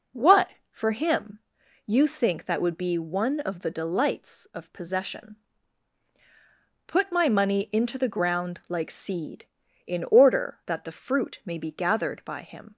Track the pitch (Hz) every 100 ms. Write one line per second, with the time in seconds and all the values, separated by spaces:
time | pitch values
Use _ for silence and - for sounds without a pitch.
0 | _ 254 277 392 - - _ - 220 220
1 | 330 294 202 - _ _ _ _ - 226
2 | 294 - 202 160 - 165 175 165 180 170
3 | 165 180 233 302 - 185 165 - 165 185
4 | 277 113 - - - 180 - - 175 185
5 | 190 - - 214 _ _ _ _ _ _
6 | _ _ _ _ _ _ _ _ - 359
7 | 370 349 320 208 196 196 - 214 233 254
8 | 254 - 175 175 180 175 _ 175 165 -
9 | - 180 147 - - _ _ _ - 175
10 | 165 226 220 156 - - - 165 - -
11 | - 269 - - - 165 156 - 175 214
12 | 160 - - 151 - - -